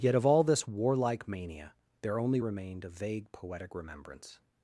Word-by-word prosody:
Yet 130 -1 +4
of 125 +1 +3
all 150 +3 +8
this 155 -5 +3
warlike 120 +2 0
mania 85 -6 -10 0.3
there 110 0 -2
only 125 +2 +1
remained 95 -4 -6
a - - -9
vague 105 +4 -7
poetic 90 0 -12
remembrance. 80 -4 -14
105 Hz, 170 wpm, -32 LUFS, 90-125 Hz, 0.3 s, all